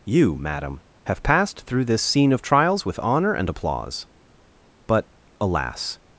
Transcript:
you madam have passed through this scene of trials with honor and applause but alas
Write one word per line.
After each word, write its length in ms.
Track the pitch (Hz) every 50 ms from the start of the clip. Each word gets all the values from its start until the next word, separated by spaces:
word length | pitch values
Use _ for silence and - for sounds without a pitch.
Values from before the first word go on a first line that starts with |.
| _
you 300 | 101 113 175 156 95 73
madam 480 | 65 71 76 73 71 71 71 69 67 _ _ _ _ _
have 160 | - 95 -
passed 400 | - - 147 175 202 196 - -
through 240 | - - 127 127 131
this 160 | 117 113 110
scene 300 | - - - 143 143 139
of 100 | 131 123
trials 440 | - - 143 143 151 175 196 196 -
with 120 | 92 85 -
honor 340 | - 110 127 156 185 208 202
and 160 | - 92 82
applause 560 | 78 - - 80 69 60 53 - - - - _ _ _ _ _ _ _ _ _ _ _ _ _ _ _ _
but 200 | - 110 107 - _ _ _ _ _ _ _
alas 600 | 104 95 87 76 65 60 - - - - - - _ _ _